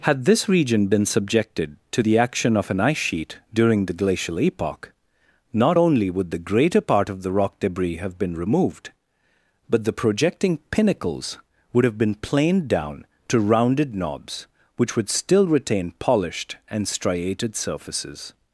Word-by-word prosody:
Had 140 -5 +2
this 220 +2 +4
region 120 - +3
been 105 +1 +3
subjected 105 -8 -1 0.2
to 125 - +1
the 110 -2 +4
action 120 -1 +2
of 100 0 -1
an 95 - -1
ice 145 +9 +2
sheet 80 - -3
during 110 -3 +3
the 90 - -5
glacial 95 0 -1
epoch, - - -3 0.6
not 170 +11 +4
only 140 - +4
would 95 -1 -4
the 85 +1 -7
greater 165 - +4
part 100 - +1
of 95 -2 -9
the 95 - -4
rock 100 +1 -1
debris 90 -3 -2
have 90 +1 -9
been 90 -3 -3
removed 85 +1 -1 0.8
but 115 -2 +1
the 110 - 0
projecting 160 - +1
pinnacles 215 -5 -1 0.3
would 120 +1 +4
have 115 -4 0
been 105 -3 +1
planed 155 - +1
down 75 - -3 0.2
to 120 - +3
rounded 120 +5 +2
knobs 85 -9 -7 0.3
which 120 0 -1
would 110 -3 -1
still 195 +2 +4
retain 110 - 0
polished - - -1
and 105 -3 -4
striated 95 +4 -3
surfaces. 70 +1 -6
110 Hz, 160 wpm, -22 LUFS, 95-130 Hz, 0.8 s, this